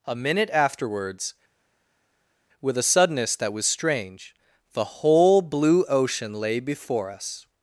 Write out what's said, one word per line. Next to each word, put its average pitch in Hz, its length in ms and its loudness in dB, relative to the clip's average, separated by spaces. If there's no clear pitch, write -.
A 123 100 -6
minute 160 360 -2
afterwards, 104 840 -4
with 131 160 -2
a 120 60 -2
suddenness 143 520 2
that 104 180 -4
was 107 120 -6
strange, 104 680 -6
the 110 100 -2
whole 175 580 4
blue 156 440 2
ocean 131 480 -2
lay 107 260 -2
before 127 520 -6
us. - 360 -14